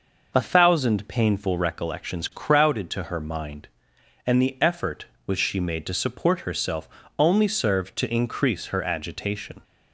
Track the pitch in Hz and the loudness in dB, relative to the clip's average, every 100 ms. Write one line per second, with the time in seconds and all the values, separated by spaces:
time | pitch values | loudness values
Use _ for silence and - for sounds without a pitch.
0 | _ _ _ 131 - 180 175 165 127 107 | _ _ _ -2 4 6 6 6 2 0
1 | - - 110 101 98 87 87 - 82 78 | 0 0 2 2 0 0 0 -2 -6 -4
2 | - 87 82 - - 147 156 120 87 101 | -6 -6 -6 -10 2 4 4 0 -4 -6
3 | 87 85 78 80 76 73 - _ _ _ | -4 -4 -4 -6 -6 -10 -16 _ _ _
4 | _ _ - 127 131 - 165 175 90 76 | _ _ 0 2 2 2 0 0 -6 -6
5 | - _ - 95 - 98 87 82 78 90 | -14 _ -4 -2 -2 -2 -2 -2 -4 -4
6 | 127 - 165 180 - 85 - 80 - - | -4 0 0 0 -4 -6 -4 -6 -8 -20
7 | - - 160 202 214 - 110 95 90 - | -14 2 4 4 2 0 0 0 -2 -6
8 | - 117 120 - 135 92 - 95 82 80 | -2 -2 -2 0 0 0 -4 -4 -2 -4
9 | 85 - 101 104 - - _ _ _ | -6 -6 -4 -6 -8 -16 _ _ _